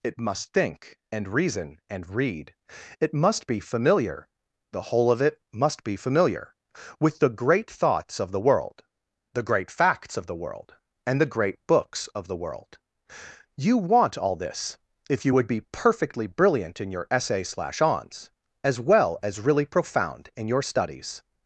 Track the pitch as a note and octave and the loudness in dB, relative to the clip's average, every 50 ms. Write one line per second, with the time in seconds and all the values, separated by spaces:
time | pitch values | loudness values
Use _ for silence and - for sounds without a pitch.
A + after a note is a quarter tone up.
0 | - A#2 - - A#2 G#2+ G2 - - _ - G3 E3 G2 D2 _ - - - _ | -4 -6 -6 -4 -4 -4 -4 -4 -8 _ 0 2 2 2 -4 _ -20 -20 -20 _
1 | _ _ - A2 G2+ F#2+ G2+ C#3 F#3 E3+ G2 G2 E2 C#2+ D2 _ _ _ G#2 F#2+ | _ _ -6 -6 -6 -2 -2 0 0 0 -2 -4 -8 -8 -12 _ _ _ -12 -10
2 | F2 F2 F#2+ A#2 C#3 B2+ F2+ D#2 C#2+ - _ _ _ _ - - - - - _ | -10 -6 -4 -2 -2 -2 -4 -8 -12 -16 _ _ _ _ -20 -20 -20 -20 -4 _
3 | D#3+ D3+ - D3 D#3 G3+ A3+ - - - A#2+ G#2 - - - A#2 A#2 D3+ G3 F#3 | -2 -2 0 2 2 2 2 0 -4 -4 -6 -6 -4 -4 -4 0 2 4 4 4
4 | A#2 F2+ C#2 - - _ _ _ _ _ _ _ _ _ - F#2 - - - A#2+ | 2 -2 -6 -10 -14 _ _ _ _ _ _ _ _ _ -10 -10 -6 0 2 2
5 | A#2+ A#2+ A#2+ A#2 C3+ D3+ D3+ _ _ _ - A2 C#3 D3+ - - _ A2 G2+ F#2+ | 4 4 4 4 2 0 0 _ _ _ -2 0 0 0 0 -2 _ -6 -6 -4
6 | - B2+ C3+ D#3+ F3+ C3+ F2+ - - - _ _ _ _ _ - - - - _ | -2 0 2 4 2 2 0 -4 -8 -14 _ _ _ _ _ -20 -20 -20 -4 _
7 | D3+ D#3 - - D#3 B2+ A2+ G2+ A#2+ C3+ E3+ G#3 A3 - - - F3 D3+ G#2+ D#2 | 0 0 4 4 2 2 2 0 2 2 2 2 2 -6 -4 0 0 2 2 0
8 | - - - - G2+ F2+ F#2+ G2 G#2+ C#3 C3 F#2 B1+ - _ - _ _ _ _ | -2 -6 -6 -6 -6 -4 -4 0 4 4 4 4 0 -6 _ -18 _ _ _ _
9 | _ _ _ _ _ _ _ B2 A2+ A2+ A2+ G2 F#2 - - - E3+ F#3 D3 - | _ _ _ _ _ _ _ -6 -2 0 0 0 0 -4 0 2 2 2 2 0
10 | - - - A2 F2+ F2+ F2+ E2+ E2+ B1+ - - - _ - _ _ _ _ _ | -8 -8 -8 -8 -6 -6 -8 -8 -8 -8 -10 -12 -14 _ -20 _ _ _ _ _
11 | _ B2 C3 C#3 D#3+ C#3+ - A2+ G#2 G2 - _ _ - E3 C#3+ - _ - - | _ -2 2 2 2 2 2 0 0 0 -2 _ _ 4 4 4 4 _ -10 -12
12 | - - _ G#2 F2+ F2+ F#2 E2+ E2+ D#2+ B1+ - - _ - _ _ _ _ _ | -12 -8 _ -10 -6 -6 -8 -6 -6 -8 -8 -10 -14 _ -20 _ _ _ _ _
13 | _ _ - - - - - - _ _ _ - C3+ G3+ B3+ A#3+ F#3 E3+ A3 B3 | _ _ -20 -20 -20 -20 -20 -20 _ _ _ -2 0 2 2 2 2 4 4 4
14 | G#3+ B2+ - - - G2 F#2 E2 F2+ D2 - - - - - _ _ _ _ _ | 4 2 0 -2 -2 -2 -2 -2 -4 -8 -6 -8 -10 -10 -12 _ _ _ _ _
15 | _ - C#3+ - - C#3 B2+ C3 A#2+ G#2+ A#2+ A2 - _ - - - A#3 A3 - | _ -2 -2 0 2 4 4 4 2 2 -2 -4 -4 _ -14 2 2 2 4 4
16 | E3 - - A#2+ A2 F#2+ - - F3+ G3+ D#3+ A#2 F2+ D#2+ - - G#2 G2 F#2 F2+ | -4 -4 -2 -6 -6 -6 0 4 4 4 4 2 -4 -6 -8 -10 -8 -6 -6 -8
17 | - _ B2 B2 - - A2+ F#2+ F2+ - - - E2 C2+ - - D#3 D#3+ A#2+ C#2+ | -2 _ 0 -2 0 0 -2 -2 -4 -6 -8 -8 -8 -8 -2 0 0 0 0 -2
18 | G#1 G1+ - - - _ _ _ _ _ _ _ - C#3 B2+ A#2 A#2 C#3+ G#3 A3 | -6 -12 -20 -20 -20 _ _ _ _ _ _ _ -2 -2 -2 0 2 4 6 6
19 | C#3+ F2 E2 - - G#2 F#2 G#2 G2+ C#3 D3+ D3 D3 _ - F#3 E3 - - B2 | 6 2 0 -2 -4 -6 -6 0 0 2 2 2 0 _ 0 -2 -2 2 0 0
20 | F#2 D#2 B1+ A1+ F2 - _ - A2 A2 B2 C3+ C#3 - - B2+ F#2+ D#2 C#2+ C2 | 0 0 -6 -12 -18 -18 _ -8 -4 -2 -2 -2 -2 -2 -2 -2 -2 -2 -6 -14
21 | - - - - _ _ _ _ _ | -14 -14 -16 -16 _ _ _ _ _